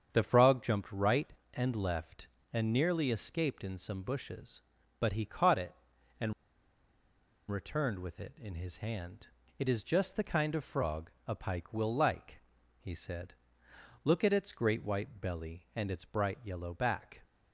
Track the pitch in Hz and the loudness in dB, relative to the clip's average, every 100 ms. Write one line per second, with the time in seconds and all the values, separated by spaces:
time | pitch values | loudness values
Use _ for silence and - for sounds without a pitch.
0 | _ 117 107 123 131 131 - 104 - 98 | _ 0 6 8 8 6 2 0 -2 0
1 | 101 131 156 - _ - 127 113 95 82 | 2 2 -2 -14 _ -4 -2 0 0 -2
2 | - - - _ _ 117 110 120 170 165 | -6 -18 -20 _ _ -2 0 2 2 0
3 | 139 110 - - 156 - 95 92 - 95 | 0 -2 -2 -2 -2 -2 -8 -6 -6 -6
4 | 98 135 - 107 110 - _ _ _ _ | -4 -6 -6 -12 -12 -16 _ _ _ _
5 | 113 101 104 - 185 117 90 - _ _ | 0 0 -4 2 4 4 0 -10 _ _
6 | _ _ 113 107 _ _ _ _ _ _ | _ _ -4 -4 _ _ _ _ _ _
7 | _ _ _ _ - 101 - 151 139 95 | _ _ _ _ -6 -6 -4 -2 -2 -2
8 | 90 - 98 - 113 82 90 - 110 110 | -6 -8 -12 -10 -10 -6 -6 -6 -4 -4
9 | 87 101 - _ _ _ 127 117 - 170 | -6 -12 -20 _ _ _ 0 0 2 0
10 | 185 - 208 160 151 151 - 143 82 78 | 0 -4 -2 0 0 -2 -4 -2 0 -2
11 | 82 _ - 98 - 90 - 110 110 120 | -8 _ -8 -6 -4 -4 -4 -2 0 2
12 | 147 85 - - _ _ _ _ 95 85 | 2 2 -10 -20 _ _ _ _ -8 -8
13 | - 87 92 - _ _ - - - - | -6 -8 -8 -16 _ _ -20 -20 -20 -4
14 | 139 160 208 202 - - 113 110 104 101 | 2 4 4 2 0 0 2 2 0 -2
15 | 117 107 95 85 80 85 _ - 101 92 | -2 -6 -4 -4 -6 -10 _ -4 -4 -4
16 | - 107 101 98 113 87 87 87 123 92 | -4 -2 -2 -2 -8 -6 -6 -2 -2 -2
17 | - - - _ _ | -6 -20 -20 _ _